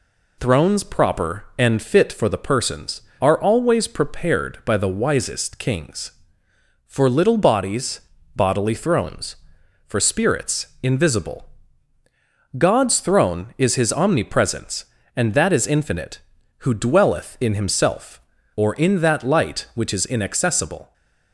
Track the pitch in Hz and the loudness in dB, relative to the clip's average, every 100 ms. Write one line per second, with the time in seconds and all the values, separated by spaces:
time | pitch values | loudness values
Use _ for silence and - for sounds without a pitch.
0 | _ _ _ _ 123 127 175 202 - - | _ _ _ _ 2 4 4 2 -2 0
1 | 110 90 82 101 - - 120 110 - 202 | 0 2 -4 -6 -10 0 2 2 2 4
2 | - - 107 92 - 135 - 76 - - | 4 0 -2 -2 -2 -2 -2 -8 -10 -14
3 | - _ 135 160 180 233 240 233 - - | -16 _ 2 2 2 2 2 0 -2 -2
4 | 147 - 170 107 67 - - 107 98 95 | -4 -2 -2 -2 -2 -8 -2 0 0 -2
5 | 131 139 - - - - - 92 73 - | 0 0 -2 -8 -10 -6 -6 -6 -8 -14
6 | - _ _ _ _ _ _ _ _ - | -14 _ _ _ _ _ _ _ _ 0
7 | 135 127 196 233 160 107 92 110 - - | 2 4 2 4 4 2 0 -6 -6 -12
8 | _ _ _ - 95 95 104 113 160 160 | _ _ _ 0 0 2 -2 -2 -2 -2
9 | 85 - - - - - _ _ _ 104 | -2 -10 -14 -16 -20 -20 _ _ _ -2
10 | - - 226 92 - - - - 131 131 | -2 0 0 0 -4 -8 -8 -6 -2 2
11 | 165 110 80 - - - _ _ _ _ | 2 0 -4 -12 -16 -20 _ _ _ _
12 | _ _ _ _ _ 127 170 240 254 - | _ _ _ _ _ 2 4 4 2 0
13 | - 190 104 85 101 - 127 131 117 135 | 2 2 2 0 -8 -2 0 2 0 0
14 | 196 151 95 - 104 69 - - - _ | 2 2 0 0 0 -2 -10 -14 -14 _
15 | _ - 113 120 180 151 - 147 147 85 | _ -2 0 2 2 2 2 -2 0 -6
16 | 69 - _ _ _ _ 139 107 117 170 | -6 -14 _ _ _ _ -4 0 2 4
17 | 175 82 - - 117 101 98 - 131 - | 4 0 -8 -4 -2 0 -2 0 0 -2
18 | - - _ _ _ - 139 - 170 196 | -14 -20 _ _ _ -2 -2 2 0 2
19 | 160 151 123 156 90 67 - - 110 98 | 2 0 0 0 0 -6 -10 -6 -4 -4
20 | - 123 98 - 180 - 82 80 - _ | -2 -4 -4 -2 -2 -2 -6 -10 -16 _
21 | _ _ _ | _ _ _